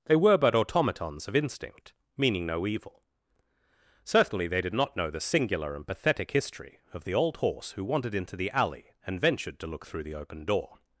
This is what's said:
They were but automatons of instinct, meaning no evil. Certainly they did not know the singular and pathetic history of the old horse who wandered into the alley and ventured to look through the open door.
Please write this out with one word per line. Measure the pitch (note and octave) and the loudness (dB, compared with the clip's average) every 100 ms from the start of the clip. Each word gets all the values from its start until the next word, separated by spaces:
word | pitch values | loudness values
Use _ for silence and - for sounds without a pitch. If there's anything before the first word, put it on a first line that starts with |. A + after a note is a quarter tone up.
They | - | 4
were | D#3+ G3+ F#3+ | 6 8 6
but | C3+ | 6
automatons | A2+ G#2 - B2 - E2 D2 - | 6 4 2 2 0 -6 -6 0
of | |
instinct, | B2 D3+ - A1 - - _ _ - | 0 0 -6 -12 -14 -20 _ _ 0
meaning | C3+ F#2+ | 0 2
no | E2+ E2 | 0 -2
evil. | G2+ G#2+ - _ _ _ _ _ _ _ _ _ _ _ | -2 -4 -8 _ _ _ _ _ _ _ _ _ _ _
Certainly | - A3 G3 G2 F2 | 2 4 4 0 0
they | F2+ | 0
did | F2+ | 0
not | A2+ C3+ - | 0 0 0
know | E2 | -4
the | D#2 | -2
singular | - - A#2 F2 D2+ | 0 2 2 -2 -4
and | D2 | -8
pathetic | D2 F#2+ D#3 - - | -8 -2 0 0 0
history | C#3 - - - - _ | -2 -2 -12 -18 -20 _
of | F2 | -10
the | F#2+ | -2
old | G2 E3 - | 0 0 0
horse | G#2+ C#2 - | -2 -2 -10
who | - | -6
wandered | G2 D3 A#2+ | -2 -2 -2
into | G2+ F#2 | -4 -6
the | F2+ G2 | -4 -2
alley | C3+ G2 C#2+ _ _ | 0 -2 -4 _ _
and | - F#2 | -8 0
ventured | D3+ C#3+ - - | 0 0 -6 -8
to | E2 | -8
look | D#2 | -8
through | - E2 | -8 -8
the | D2+ | -6
open | D2+ D2+ D#2 | -10 -10 -8
door. | D#2 G2+ - - _ _ | 0 0 0 -18 _ _